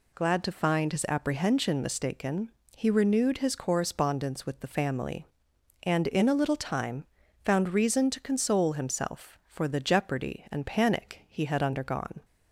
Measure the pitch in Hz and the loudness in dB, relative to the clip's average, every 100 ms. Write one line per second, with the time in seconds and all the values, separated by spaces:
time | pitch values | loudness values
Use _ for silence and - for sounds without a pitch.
0 | _ - 165 180 185 - 156 156 156 156 | _ -2 0 2 -2 -2 0 2 0 -2
1 | - 147 - 143 185 262 - 143 - - | -2 -2 -2 0 2 2 2 0 -2 -4
2 | 135 - 131 165 226 _ _ - 220 214 | -4 -4 -4 -4 -6 _ _ -2 2 4
3 | 202 214 247 277 269 - - 175 175 - | 4 4 2 0 -2 -2 0 0 0 0
4 | 143 139 139 131 - 135 - - 143 127 | 0 0 -4 -6 -8 -10 -6 -2 -2 -2
5 | 71 - - _ _ _ _ _ 180 170 | -4 -8 -12 _ _ _ _ _ 0 0
6 | 170 190 226 285 294 294 - 139 120 127 | 2 2 2 2 2 0 -2 -4 -4 -8
7 | - _ _ _ - 196 185 196 226 262 | -12 _ _ _ 2 2 4 2 2 2
8 | 262 - - 269 - 202 165 147 131 - | 2 0 -4 -2 2 2 2 0 -4 -4
9 | - - - - _ - 151 143 139 185 | -4 -6 -16 -20 _ -4 -2 -2 2 2
10 | - 131 135 - - 143 139 - 233 190 | 2 -6 -4 -10 -8 -8 -4 2 2 2
11 | - - _ - 147 147 139 135 131 131 | -4 -20 _ -6 -2 0 0 -2 -4 -6
12 | - - _ _ _ | -6 -12 _ _ _